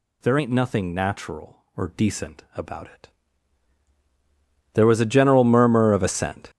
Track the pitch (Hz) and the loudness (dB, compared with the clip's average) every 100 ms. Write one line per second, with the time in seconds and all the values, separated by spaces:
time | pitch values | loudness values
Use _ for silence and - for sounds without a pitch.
0 | _ _ 120 139 123 127 123 113 90 87 | _ _ -2 -2 -2 -2 -2 -4 -6 -4
1 | 95 101 - 78 78 _ _ - 92 - | -4 -6 -12 -14 -16 _ _ -8 -8 -2
2 | 107 - 76 - _ - 78 80 80 _ | -4 -4 -14 -16 _ -14 -12 -14 -18 _
3 | _ _ _ _ _ _ _ _ _ _ | _ _ _ _ _ _ _ _ _ _
4 | _ _ _ _ _ _ _ - 113 110 | _ _ _ _ _ _ _ 2 2 2
5 | 113 135 139 135 120 120 120 117 110 98 | 2 2 4 4 4 4 4 4 2 2
6 | - - 73 - - | 0 -4 -8 -8 -20